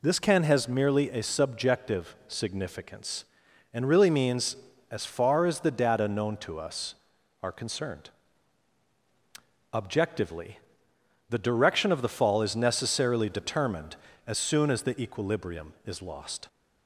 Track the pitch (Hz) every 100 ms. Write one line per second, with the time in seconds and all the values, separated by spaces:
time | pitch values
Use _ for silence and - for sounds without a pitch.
0 | 147 180 - 190 151 143 123 127 139 139
1 | 143 127 107 - 135 113 127 123 - 98
2 | 85 - - - 107 95 92 - - 104
3 | - - - _ _ _ _ 117 131 170
4 | 196 147 127 123 - - - _ _ 110
5 | - - 123 151 175 156 165 120 120 110
6 | 104 104 107 104 - 80 78 - - -
7 | _ _ _ _ 92 - 113 - 147 76
8 | - _ _ _ _ _ _ _ _ _
9 | _ _ _ - _ _ _ 113 95 151
10 | 165 - 101 82 87 - _ _ _ _
11 | _ _ _ 120 120 117 151 - 208 160
12 | 120 - 113 104 107 110 120 - 123 -
13 | 127 120 107 101 - 156 135 85 76 -
14 | - - - 107 - 151 147 120 - 120
15 | 117 - 98 107 90 82 78 - - 90
16 | 92 71 - - - _ _ _